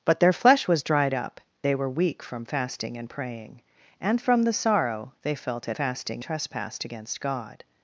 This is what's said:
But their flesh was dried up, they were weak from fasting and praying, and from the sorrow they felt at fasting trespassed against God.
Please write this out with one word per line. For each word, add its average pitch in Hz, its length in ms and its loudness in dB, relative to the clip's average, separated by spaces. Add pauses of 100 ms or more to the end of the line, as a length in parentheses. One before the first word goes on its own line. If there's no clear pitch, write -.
But 165 140 4
their 180 140 8
flesh 262 360 6
was 165 160 2
dried 143 300 2
up, - 260 -6 (240)
they 139 120 4
were 135 140 -2
weak 156 320 -2
from 117 240 -8
fasting 127 520 -6
and 117 120 -10
praying, 117 520 -10 (380)
and 226 220 0
from 240 220 4
the 226 100 2
sorrow 127 600 0 (100)
they 147 120 -2
felt 120 320 -6
at 113 100 -4
fasting 127 520 -4
trespassed 120 640 -6
against 113 360 -10
God. 127 440 -6 (200)